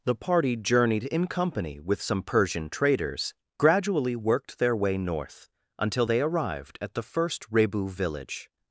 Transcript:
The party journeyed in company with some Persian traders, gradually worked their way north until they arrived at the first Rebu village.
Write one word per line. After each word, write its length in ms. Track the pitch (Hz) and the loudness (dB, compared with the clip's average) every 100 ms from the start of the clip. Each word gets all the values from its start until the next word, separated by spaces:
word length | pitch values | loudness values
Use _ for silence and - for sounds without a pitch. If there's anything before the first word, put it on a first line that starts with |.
The 120 | - | -2
party 400 | 156 - 175 139 | -4 0 2 2
journeyed 480 | 117 101 123 120 110 | -2 4 4 4 2
in 240 | 120 165 180 | 0 -2 -2
company 520 | 180 180 - 82 71 | -2 -2 -2 -6 -8
with 220 | 82 101 | -2 -2
some 220 | - 98 | 0 -2
Persian 460 | - 117 95 85 78 | 2 2 2 0 -6
traders, 680 | - 143 131 76 69 - - _ - | -2 0 2 -2 -4 -8 -12 _ 2
gradually 600 | 151 190 190 175 127 120 | 4 4 0 -2 -2 -2
worked 420 | 107 123 - - | 0 0 -2 -2
their 160 | 123 | 0
way 240 | 113 98 95 | 2 0 0
north 500 | 90 78 71 - - _ _ - | -2 -4 -6 -14 -20 _ _ -4
until 260 | 107 127 | -2 0
they 160 | 117 117 | 2 2
arrived 600 | 151 170 117 73 69 - | 0 -2 -2 -6 -10 -10
at 140 | 104 | -6
the 80 | - | -6
first 420 | - - 165 - - | -4 -4 -2 -4 0
Rebu 360 | 110 110 104 95 | 2 4 2 -4
village. 600 | 92 90 73 69 - - _ _ | -2 -2 -2 -8 -14 -14 _ _